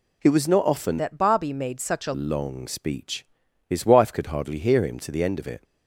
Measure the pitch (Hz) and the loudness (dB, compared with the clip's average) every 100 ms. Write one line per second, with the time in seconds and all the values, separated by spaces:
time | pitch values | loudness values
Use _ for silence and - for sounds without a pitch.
0 | _ _ 143 151 147 190 - 139 - 82 | _ _ 2 4 2 2 2 -2 -2 -4
1 | 151 151 196 220 156 139 127 131 - 170 | -6 -2 0 0 -2 -6 -8 -8 -6 -6
2 | - 135 143 - 69 65 64 - 76 65 | -4 -6 -4 -4 -4 -10 -12 -8 -6 -8
3 | - - _ _ _ _ _ 87 107 123 | -8 -14 _ _ _ _ _ -2 8 8
4 | 110 - 80 76 71 78 101 131 78 60 | 8 -2 -6 -6 -6 -4 2 2 2 -6
5 | - 76 90 92 67 58 _ _ | -8 -4 -2 -4 -8 -14 _ _